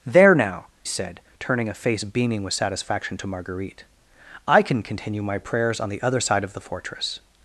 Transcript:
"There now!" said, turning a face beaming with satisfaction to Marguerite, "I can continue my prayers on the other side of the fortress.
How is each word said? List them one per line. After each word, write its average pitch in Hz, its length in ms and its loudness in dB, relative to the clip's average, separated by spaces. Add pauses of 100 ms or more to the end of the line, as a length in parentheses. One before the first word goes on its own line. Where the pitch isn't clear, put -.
"There 185 280 8
now!" 101 340 0 (160)
said, 87 380 -8 (180)
turning 120 280 -2
a 98 60 -6
face 113 300 -2
beaming 110 400 -2
with 92 100 -6
satisfaction 98 640 -4
to 101 100 -8
Marguerite, 92 580 -8 (640)
"I 190 140 6
can 131 200 0
continue 104 400 -6
my 101 160 -2
prayers 117 420 0
on 107 100 -4
the 101 120 -6
other 127 180 0
side 101 240 2
of 98 100 -10
the 95 60 -12
fortress. - 600 -10 (240)